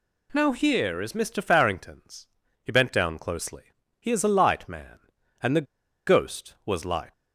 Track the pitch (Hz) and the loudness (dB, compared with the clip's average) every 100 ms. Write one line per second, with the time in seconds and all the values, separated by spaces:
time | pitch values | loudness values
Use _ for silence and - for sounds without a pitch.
0 | _ _ _ 285 294 247 294 233 104 85 | _ _ _ -2 0 0 0 0 -2 -4
1 | 107 214 220 - - 165 120 95 - 71 | -6 -4 -4 -6 2 4 4 0 -10 -20
2 | _ - - _ _ _ - 120 123 107 | _ -20 -20 _ _ _ 0 2 4 2
3 | 85 80 - 85 - 71 _ _ _ _ | 0 -2 -6 -6 -8 -14 _ _ _ _
4 | 233 226 208 196 143 82 - 82 65 58 | -4 -2 2 4 4 2 -6 -14 -16 -20
5 | _ _ _ _ 123 156 143 _ _ _ | _ _ _ _ 0 0 -2 _ _ _
6 | - 135 67 - - _ - 90 90 85 | 4 4 4 -12 -16 _ -4 -4 -2 -4
7 | - _ _ | -6 _ _